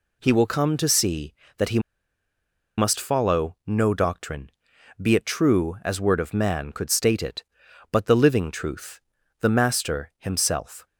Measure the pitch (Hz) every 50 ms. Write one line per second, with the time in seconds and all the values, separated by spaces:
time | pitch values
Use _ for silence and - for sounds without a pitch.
0 | _ _ _ _ - 131 120 113 117 113 - 147 143 151 156 147 160 147 - -
1 | - 98 82 78 73 76 _ _ _ _ _ - 104 - 117 113 - _ _ _
2 | _ _ _ _ _ _ _ _ _ _ _ _ _ _ _ - 107 104 - -
3 | - - 143 135 120 98 87 85 80 80 - _ _ - 107 107 110 107 104 95
4 | 95 87 87 _ - - 80 71 67 - _ _ _ _ _ _ - - - -
5 | 95 110 113 104 _ - - - 165 147 113 92 82 82 87 104 - 92 98 95
6 | 98 101 95 82 82 - - 104 107 101 87 76 71 73 - - 92 - - -
7 | - 113 113 - - 65 - - _ _ _ _ _ _ - - - _ - 110
8 | - - 117 117 131 147 131 113 87 78 - - - 78 69 - - - - -
9 | _ _ _ _ _ _ _ _ - 110 110 120 123 123 120 - - - 80 71
10 | 73 - _ _ - 98 92 87 - - 82 69 - - - - - _ _